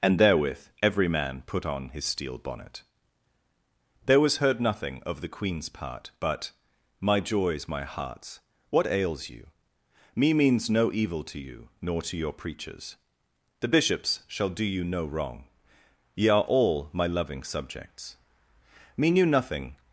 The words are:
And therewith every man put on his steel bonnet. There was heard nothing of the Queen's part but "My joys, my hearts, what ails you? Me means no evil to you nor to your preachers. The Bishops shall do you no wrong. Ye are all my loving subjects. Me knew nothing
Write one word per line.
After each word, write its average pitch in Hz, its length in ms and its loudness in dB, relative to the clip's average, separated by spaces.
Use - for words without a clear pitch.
And 95 180 4
therewith 80 420 6
every 98 260 4
man 69 380 -2
put - 200 -6
on 67 240 -6
his 69 160 -10
steel 64 320 -6
bonnet. 60 460 -12
There 135 120 8
was 151 180 4
heard 135 220 2
nothing 95 460 -2
of 73 160 -6
the 85 60 -8
Queen's - 420 -6
part - 400 -12
but - 340 -4
"My 101 200 2
joys, 90 480 -2
my 73 160 -6
hearts, - 560 -12
what 160 160 2
ails 87 420 -2
you? 57 220 -18
Me 147 180 4
means 135 380 4
no 113 200 2
evil 98 340 -2
to - 140 -12
you 60 300 -14
nor 85 220 -2
to - 140 -6
your 78 140 -2
preachers. - 640 -12
The 160 80 -2
Bishops 151 580 2
shall - 220 -2
do 92 160 -2
you 95 220 0
no 87 180 -2
wrong. 71 460 -6
Ye 107 140 4
are 104 140 6
all 82 500 2
my 87 140 0
loving 76 360 -4
subjects. - 720 -10
Me 160 160 2
knew 185 140 6
nothing 82 540 0